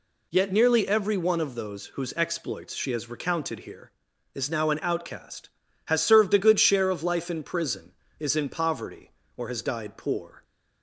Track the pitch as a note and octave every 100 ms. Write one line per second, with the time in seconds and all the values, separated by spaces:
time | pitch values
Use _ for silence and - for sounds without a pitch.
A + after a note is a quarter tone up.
0 | _ _ _ F3+ G3 G3 B3 A#3+ G3 G#3+
1 | G3 G3+ E3+ E3+ D3 A#2+ G#2+ G#2 - -
2 | B2+ - E3 - - G#2 F2 - C#3 A#2+
3 | G#2+ A#2 F3 F3 - A2+ - F#2+ - _
4 | _ _ _ C#3+ C3+ D#3 D#3 D3 F3+ E3+
5 | - G#2+ - - - _ _ _ - D#3
6 | - A3 F#3+ G3+ G#3+ G#3+ - G3 F#3+ F3
7 | E3 F3 E3+ D#3+ D3 F3 D3+ G2 - _
8 | _ _ D3 D#3 C#3+ - E3 C#3+ G#2 E2+
9 | - _ _ - A#2 A#2 C#3 A#2 G#2 -
10 | C#3+ A2+ E2+ - _ _ _ _